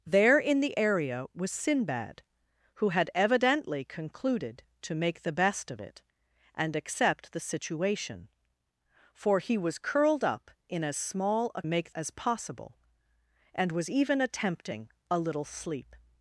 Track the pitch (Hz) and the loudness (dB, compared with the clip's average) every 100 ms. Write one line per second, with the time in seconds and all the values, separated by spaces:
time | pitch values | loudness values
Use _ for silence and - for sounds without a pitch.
0 | - 196 220 294 - 277 277 - 214 190 | 4 6 8 6 6 2 2 0 2 2
1 | 143 123 135 - 185 - - 285 180 123 | 0 -4 -8 -6 -6 -2 0 2 0 -2
2 | 104 - _ _ _ _ _ - 214 175 | -6 -14 _ _ _ _ _ -2 2 2
3 | 170 - 208 247 247 302 - 147 131 - | 2 2 4 4 4 2 -2 -6 -6 -8
4 | 156 - 262 240 127 120 _ _ - 160 | -10 -4 -2 0 -4 -10 _ _ -6 -2
5 | 170 165 185 151 190 196 - 117 101 - | -2 -2 -4 2 2 2 -10 -12 -12 -16
6 | _ _ _ _ _ - 160 151 - - | _ _ _ _ _ -4 -2 -2 -6 2
7 | 233 151 - 170 - 160 - 156 190 208 | 2 2 -6 -10 -6 -6 -6 -2 -2 -2
8 | - 95 90 _ _ _ _ _ _ _ | -6 -12 -16 _ _ _ _ _ _ _
9 | _ _ 208 190 - 226 170 - - 285 | _ _ 2 2 2 0 0 -4 -2 2
10 | 302 302 190 107 - _ _ 175 151 139 | 4 4 0 -2 -8 _ _ -4 -2 -4
11 | - 190 196 220 233 - 156 170 170 - | -6 -2 0 0 -2 -4 -2 -2 -2 -10
12 | 156 - 247 233 - 120 - _ _ _ | -10 -4 -2 -2 -6 -12 -16 _ _ _
13 | _ _ _ _ _ - 185 165 170 269 | _ _ _ _ _ -2 0 0 0 0
14 | 285 277 262 - 202 165 - 110 110 _ | 2 2 0 -2 -4 -4 -8 -10 -12 _
15 | _ 175 165 151 151 - 180 143 - - | _ 0 0 -4 -6 -10 -8 -8 -8 -20
16 | _ _ | _ _